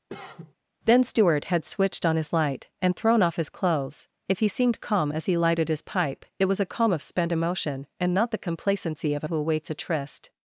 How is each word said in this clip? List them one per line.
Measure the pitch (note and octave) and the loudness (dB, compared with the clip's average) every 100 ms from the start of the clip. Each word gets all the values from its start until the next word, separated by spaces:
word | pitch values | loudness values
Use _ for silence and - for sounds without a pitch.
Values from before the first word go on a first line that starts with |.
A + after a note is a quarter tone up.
| _ - - - - _ _ _ - | _ -16 -14 -18 -20 _ _ _ 4
Then | B3 | 4
Stuart | B3 - F#3 D3+ - | 4 4 4 4 0
had | E3+ | -2
switched | - - G3 - | -2 0 0 2
on | E3+ D#3+ | 0 0
his | D#3 | 0
light, | E3 D3 C3+ - _ | 0 0 -2 -10 _
and | F#3 F3+ | -2 2
thrown | A3 A#3 | 2 4
off | F3 - | 2 0
his | D#3 | -6
clothes. | - F3+ D#3 C3+ - - _ - | -2 0 0 -2 -8 -16 _ -4
If | F#3+ | 0
he | G#3+ | 0
seemed | - B3 A3+ | 2 0 0
calm | - G3+ D3 | -2 0 0
as | D3+ - | -2 0
he | E3+ | 2
lighted | E3+ E3 D#3+ | 2 2 0
his | D#3 | -2
pipe, | - G3 D#3 - - _ | -2 -4 -2 -6 -16 _
it | F#3+ | 0
was | G3 | 0
a | G3 | -2
calm | - A3+ | 0 0
of | E3 | 0
spent | - - E3+ | -2 -2 0
emotion, | E3 E3 F#3 D#3 C3+ C#3+ _ | 0 0 -2 -4 -4 -10 _
and | F3+ | 0
not | F3+ A#3 | 2 0
the | G#3 | -2
complacency | F3 E3+ - G3 E3+ D#3 D3+ | -4 -2 -2 -2 -2 -2 -2
of | D3 | -2
a | |
who | D#3+ | -2
awaits | D#3+ D3+ D#3 - | -2 0 -2 -2
a | |
tryst. | D3+ - D#3 C#3 - - _ | -10 -4 -4 -4 -12 -16 _